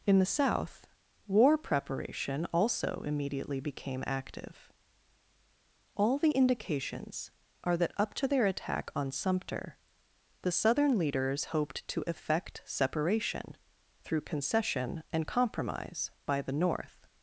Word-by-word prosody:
In 195 -1 +8
the 190 - +6
South, 280 +8 0 0.4
war 235 +10 +7
preparation 140 - -2
also 190 +8 +1
immediately 140 -1 -2
became 135 -2 -5
active. 135 0 -6 1.2
All 220 +7 +3
the 305 +1 +4
indications 240 - 0 0.3
are 175 -1 +2
that 175 0 +1
up 210 +1 0
to 270 - +1
their 260 -6 +4
attack 190 - -2
on 135 -1 -1
Sumter, 185 +6 -2 0.6
the 180 - 0
Southern 240 +8 +4
leaders 140 -3 0
hoped 150 -4 -2
to - - -2
effect 165 0 -2
separation 160 +11 -1 0.4
through 160 -3 -1
concession 150 - -1
and 160 -1 0
compromise 245 -2 -1
by 140 -1 +1
the 135 - -5
North. 170 +4 -2
170 Hz, 120 wpm, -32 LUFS, 140-220 Hz, 1.2 s, In